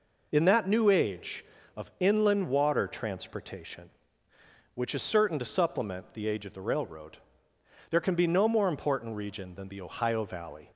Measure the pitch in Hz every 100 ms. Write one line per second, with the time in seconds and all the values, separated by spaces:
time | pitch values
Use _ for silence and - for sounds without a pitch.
0 | _ _ _ 151 170 226 185 226 214 190
1 | 113 90 - - - - - - 101 _
2 | 185 214 214 202 165 139 147 131 95 -
3 | 110 95 - 104 - 95 82 - 87 _
4 | _ _ _ _ - - _ - 123 135
5 | - 220 208 156 123 - 170 - 110 92
6 | - - 107 107 101 95 98 147 110 78
7 | 78 - _ _ _ _ _ - - 170
8 | 185 175 170 175 220 226 196 147 151 135
9 | 117 107 104 98 92 90 98 98 90 -
10 | 117 113 104 90 85 76 76